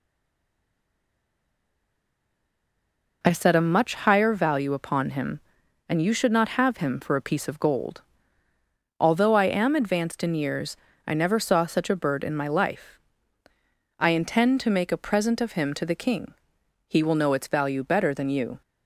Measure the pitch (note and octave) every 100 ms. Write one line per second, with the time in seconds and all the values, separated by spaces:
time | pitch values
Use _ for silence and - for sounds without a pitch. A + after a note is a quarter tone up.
0 | _ _ _ _ _ _ _ _ _ _
1 | _ _ _ _ _ _ _ _ _ _
2 | _ _ _ _ _ _ _ _ _ _
3 | _ _ F3 E3+ F3+ E3 E3 F3+ B3 -
4 | - G3+ A3 G#3 D#3+ C#3+ C#3 C#3 - C#3
5 | C#3 C3+ D2 D3+ _ _ _ _ - E3+
6 | F3 A3+ B3+ A3+ A3 - B3+ A#3 C#3+ C3+
7 | - C#3 - D3 - D3+ D3+ C3 B1 -
8 | _ _ _ _ _ _ _ _ _ _
9 | D#3+ E3 G#3 G#3+ F#3+ G3+ A#3+ D4+ G3+ F3
10 | E3 - E3+ D#3+ C#3+ C#3 D3 - _ _
11 | - D#3 E3+ A3 - F3 E3+ - - F#3+
12 | D3 C#3+ - D3+ D3 D#3 G3 - - _
13 | _ _ _ _ _ _ _ _ _ _
14 | E3+ E3 E3 A3+ A#3+ C4 A#3+ F#3+ F3+ E3+
15 | - G#3 A3 A#3 A#3 - C#3+ D3 D#3+ E3+
16 | - A3 - - _ _ _ _ _ D#3+
17 | D#3 D#3 D3 C3+ - D3 C#3 C3+ C3 F3+
18 | F3 C#3 C#3 C#3 A#2 B2+ _ _